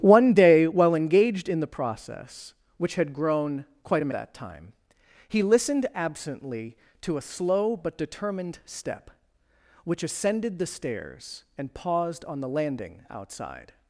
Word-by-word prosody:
One 225 +5 +9
day 165 -5 +9
while 170 0 +4
engaged 185 +5 +3
in 175 -4 -1
the 150 - -2
process, 120 -6 -9 0.2
which 175 0 -3
had 165 -6 -1
grown 150 -1 -2 0.2
quite 150 - 0
a 145 - -2
that - - -7
time, - - -16 0.6
he 215 -2 +1
listened 250 +5 +3
absently 135 -8 -7 0.3
to 170 -5 -3
a - - -6
slow 190 - -1
but 165 -5 -7
determined 180 +2 -7
step - - -10 0.8
which 170 0 -4
ascended 205 +4 -2
the 180 - -2
stairs - - -10
and 135 -2 -9
paused 170 -2 -3
on 150 -4 -9
the 130 - -6
landing 145 -4 -5
outside. - - -13
170 Hz, 145 wpm, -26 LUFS, 150-195 Hz, 0.8 s, One